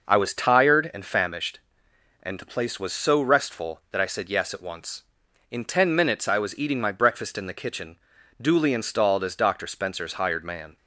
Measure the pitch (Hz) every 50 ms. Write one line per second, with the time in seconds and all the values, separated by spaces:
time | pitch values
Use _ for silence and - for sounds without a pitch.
0 | _ - 101 104 101 - - - - 127 123 127 135 147 147 156 151 135 - 98
1 | 95 - - 104 92 87 82 87 - - - - _ _ _ _ _ _ _ _
2 | _ _ _ _ _ - 98 90 - _ - 127 120 117 - - 98 90 - -
3 | - 147 147 147 139 123 143 139 - - - - 85 82 80 - _ _ - 95
4 | 98 92 - 104 95 90 98 98 90 - - 80 87 87 85 82 82 - - -
5 | _ _ _ _ _ _ _ _ _ _ 120 120 113 - - 180 190 175 160 165
6 | 170 139 107 - - - 101 107 104 98 - - 147 147 143 127 113 104 98 -
7 | 120 120 - - 113 - - 107 95 92 87 - - 120 - - 90 80 82 _
8 | _ _ _ _ _ _ _ _ 117 147 170 170 151 147 127 113 107 - - 120
9 | 107 101 98 98 95 92 - - 113 101 92 - - - - _ 98 95 92 -
10 | 85 82 - - 95 92 82 82 78 87 85 82 78 78 78 _ _